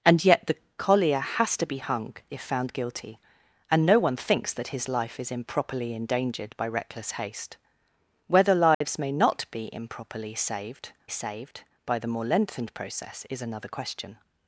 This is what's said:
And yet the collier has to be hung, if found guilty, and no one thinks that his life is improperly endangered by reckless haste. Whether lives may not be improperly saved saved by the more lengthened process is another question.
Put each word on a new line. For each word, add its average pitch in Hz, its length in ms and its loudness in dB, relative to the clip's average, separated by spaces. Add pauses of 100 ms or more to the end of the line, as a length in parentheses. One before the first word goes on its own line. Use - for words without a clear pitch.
And 165 200 8
yet 185 220 8
the 156 100 0 (200)
collier 180 420 4
has - 380 0
to - 80 0
be 139 120 -6
hung, 117 380 -4 (160)
if 139 100 -10
found 127 320 -2
guilty, 120 460 -6 (500)
and 160 160 4
no 202 140 6
one 139 180 2
thinks - 360 -2
that - 160 -6
his 131 200 -6
life 120 300 -2
is 127 120 -6
improperly 123 600 -4
endangered 113 640 -4
by 113 100 -2
reckless 113 460 -6
haste. - 440 -8 (680)
Whether 190 280 6
lives 165 440 4
may 139 120 -2
not 160 400 2
be 113 220 -8
improperly 110 600 -10
saved 107 580 -8 (160)
saved 110 560 -10 (200)
by 120 140 0
the 117 80 -6
more 117 180 -4
lengthened 131 500 0
process - 540 -10
is 123 120 -8
another 113 280 -8
question. - 500 -10 (280)